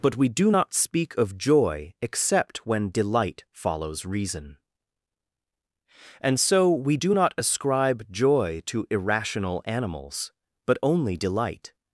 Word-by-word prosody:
But 135 -4 +2
we 135 -1 +4
do 190 - +3
not 195 -3 +3
speak 165 -1 +1
of 100 -5 0
joy 95 - +2
except - - 0
when 105 -3 -1
delight 110 0 -1
follows 80 +1 -5
reason; 90 -7 -6 1.6
and 130 -1 +1
so 185 +5 +5
we 145 -1 +1
do 180 +8 +1
not 185 -4 +3
ascribe 130 -4 +1
joy 95 - +2
to 110 -3 -4
irrational 105 -3 -2
animals, 85 - -5 0.3
but 125 - +3
only 140 - +1
delight. 100 +6 -4
110 Hz, 125 wpm, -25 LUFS, 95-135 Hz, 1.6 s, so